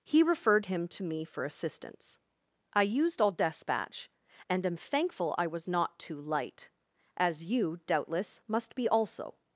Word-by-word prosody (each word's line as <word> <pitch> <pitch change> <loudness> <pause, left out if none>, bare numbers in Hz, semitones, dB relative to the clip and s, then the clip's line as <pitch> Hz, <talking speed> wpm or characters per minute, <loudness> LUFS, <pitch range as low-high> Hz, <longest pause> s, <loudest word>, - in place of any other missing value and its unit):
He 310 +2 +7
referred 220 -11 +5
him 175 -2 -2
to 195 - -5
me 160 -2 -3
for 160 - -6
assistance. - - -5 0.5
I 205 - +6
used 275 +8 +2
all 205 -1 +6
despatch, 160 -3 -1 0.4
and 185 0 +1
am 180 -2 0
thankful 280 - -1
I 175 - +2
was 165 +1 -6
not 175 -1 0
too 155 -4 -4
light: 150 0 -4 0.5
as 170 -3 +1
you, 180 -4 0
doubtless, 165 +6 -1
must 225 +1 -2
be 250 -3 +1
also. 225 -1 +1
185 Hz, 155 wpm, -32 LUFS, 165-225 Hz, 0.5 s, He